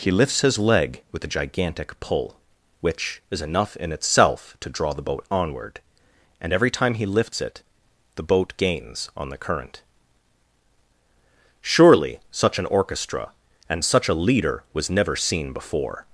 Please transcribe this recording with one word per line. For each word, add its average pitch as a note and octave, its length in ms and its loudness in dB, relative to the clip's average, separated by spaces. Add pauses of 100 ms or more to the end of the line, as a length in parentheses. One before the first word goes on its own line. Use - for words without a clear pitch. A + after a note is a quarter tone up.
He - 80 2
lifts F#2+ 320 2
his C3+ 160 2
leg G2 540 2
with - 120 -8
a - 40 -10
gigantic D#2 720 -6
pull, - 360 -4 (440)
which - 500 -4
is F#2 100 -4
enough E2+ 360 -2
in E2+ 160 -6
itself - 680 2
to - 80 -12
draw D2+ 260 -4
the C#2+ 100 -8
boat C#2+ 260 -4
onward, D#2+ 500 -4 (640)
and E2+ 100 -4
every A#2 200 2
time B2 240 0
he A2 100 -4
lifts G2+ 340 0
it, - 220 -8 (540)
the F2 80 -8
boat F#2 340 2
gains C#2+ 560 -4
on C#2+ 140 -8
the C#2 80 -10
current. - 460 -8 (1800)
Surely E2+ 720 6
such - 280 0
an F#2+ 60 -4
orchestra - 680 -2 (360)
and E2+ 160 -4
such - 240 2
a F#2+ 60 2
leader E2+ 580 0
was D#2 160 -4
never F#2+ 280 0
seen D2 360 -4
before. C2 600 -6